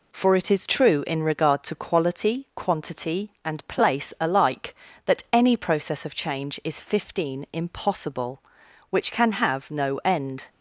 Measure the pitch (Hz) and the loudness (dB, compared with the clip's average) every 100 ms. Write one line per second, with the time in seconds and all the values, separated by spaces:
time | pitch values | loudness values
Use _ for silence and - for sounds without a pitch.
0 | _ - 190 185 - 196 - - 254 147 | _ 0 2 2 2 0 0 4 4 4
1 | - 165 156 151 151 143 - 160 - 170 | 0 -2 0 2 2 2 -2 -10 0 2
2 | 165 170 214 254 - - - 156 - 170 | 2 0 -2 -2 -8 -6 -2 -2 -2 -8
3 | 160 175 208 _ 160 156 - - 208 139 | -4 -4 -6 _ -8 -8 -8 0 2 2
4 | - - 165 196 139 - - _ - - | -6 -4 0 4 4 0 -12 _ -20 -10
5 | - 185 - 233 247 240 - 156 - 151 | -2 -2 2 4 4 4 2 0 0 -6
6 | 151 - 165 135 143 - 165 - - 208 | -6 -6 -6 -4 -6 -6 -6 -8 -2 -2
7 | - - 147 135 - 165 170 - - 190 | -2 -6 -4 -6 -8 -6 -6 -2 -2 -2
8 | 151 131 123 135 _ _ - - _ 196 | -6 -4 -6 -8 _ _ -20 -20 _ -2
9 | - - 233 208 208 135 - 151 139 135 | -2 2 2 2 0 0 -4 -2 -2 0
10 | - 170 135 131 - _ | 0 0 -2 -8 -14 _